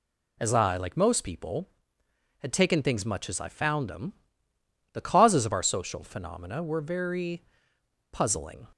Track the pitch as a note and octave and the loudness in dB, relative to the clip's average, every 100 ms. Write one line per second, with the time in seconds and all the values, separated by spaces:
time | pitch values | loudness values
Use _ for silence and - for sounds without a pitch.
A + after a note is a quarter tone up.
0 | _ _ _ _ A2 A#2 G2+ F2+ F2+ - | _ _ _ _ 0 4 2 0 -4 2
1 | G#3+ A#3+ - E2+ D#2+ A#2 F#3+ _ _ _ | 2 2 -4 -8 -6 -6 -8 _ _ _
2 | _ _ _ _ C3+ - F#3 E3 C#3 A2+ | _ _ _ _ -6 2 4 4 2 0
3 | G#2+ F#2+ - F#2+ D#2+ - D3+ D3+ A#2 D#2+ | -2 -4 -4 -6 -8 -4 -2 0 -4 -6
4 | D3+ - _ _ _ _ _ _ _ A#2 | -10 -12 _ _ _ _ _ _ _ -10
5 | - F3 A3+ E3+ A2 G2 - G2+ - D#2 | 2 6 8 6 2 0 0 -2 -6 -10
6 | D#2+ A2 E2+ E2 F2 B2 E3+ D#3+ D3+ F3+ | -10 -10 -10 -12 -8 -8 -4 -4 -4 -4
7 | F3+ F3+ F3 E3+ _ _ _ _ _ _ | -2 -2 -4 -6 _ _ _ _ _ _
8 | _ - C3+ E2 D2+ - A#2 | _ 0 2 2 -4 -14 -18